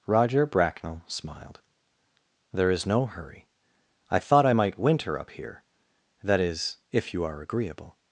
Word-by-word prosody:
Roger 120 +7 +4
Bracknell 85 - -1
smiled. - - -10 0.9
"There 95 0 +2
is 90 -2 0
no 115 +6 +2
hurry. 115 - -14 0.6
I - - +2
thought 145 0 +6
I 130 - +6
might 105 -4 +2
winter 150 +4 +1
up - - -13
here - - -14 0.6
that 100 -1 +2
is 85 -2 -2
if - - -1
you 85 -2 -3
are 75 -2 -7
agreeable." 110 +6 -7
100 Hz, 150 wpm, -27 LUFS, 85-120 Hz, 0.9 s, thought